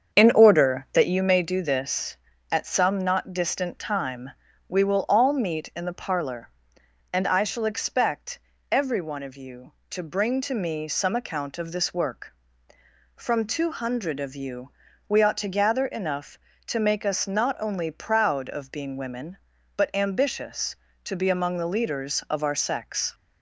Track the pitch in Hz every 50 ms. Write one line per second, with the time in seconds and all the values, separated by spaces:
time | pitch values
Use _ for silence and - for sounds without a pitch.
0 | _ _ _ 208 214 233 - - 226 214 185 156 139 131 131 135 - _ - 165
1 | - - 185 185 190 190 185 180 175 - 185 185 170 151 135 131 131 - - -
2 | - - - _ _ _ _ _ _ _ 156 - - - - - 180 190 202 196
3 | 185 180 185 190 - - 180 180 175 - - - 185 180 - _ - - 214 190
4 | 156 131 127 120 123 139 - _ _ _ _ _ _ _ 180 190 196 196 196 196
5 | - - 196 220 247 269 294 285 226 180 160 156 156 - _ 175 175 175 175 -
6 | - - 185 180 160 135 123 117 117 - _ _ _ _ _ - _ _ _ _
7 | _ _ - 185 190 - 185 185 208 - - 240 220 220 214 - - - _ 254
8 | 240 175 147 - _ - - - _ _ _ _ _ _ - 262 285 262 254 196
9 | 165 156 147 139 139 135 131 139 135 131 123 123 127 - _ _ _ _ - 185
10 | 170 151 160 190 208 233 254 269 254 - 269 220 180 165 160 151 156 156 - -
11 | - 185 202 247 - - 170 151 143 139 - - 165 165 165 180 - - - 175
12 | 165 131 - _ - - _ _ _ _ _ _ _ _ - _ _ _ _ _
13 | _ _ _ - - - 233 226 220 220 - - 330 330 - - 240 240 247 240
14 | 202 170 143 139 143 135 131 143 135 135 123 123 127 - _ _ _ - _ _
15 | _ _ 208 214 214 208 - - - 196 180 202 202 214 233 254 269 - - 233
16 | 190 156 143 143 147 - - _ _ _ _ _ _ - - 226 214 214 214 208
17 | - 202 190 - - 196 190 208 226 277 - - - 214 202 180 170 160 - _
18 | - - 220 220 220 185 147 135 131 - - 147 135 135 - 147 143 139 135 135
19 | 135 127 123 123 139 170 190 _ _ _ _ _ _ _ _ - 202 202 - 196
20 | 202 202 190 190 277 262 - - 127 - - - - - - _ _ _ _ _
21 | _ - 202 175 185 190 185 180 180 175 180 175 170 170 185 220 233 175 147 135
22 | 135 143 - - - _ 156 147 151 147 147 - - - 156 120 - _ - -
23 | - - - _ _ _ _ _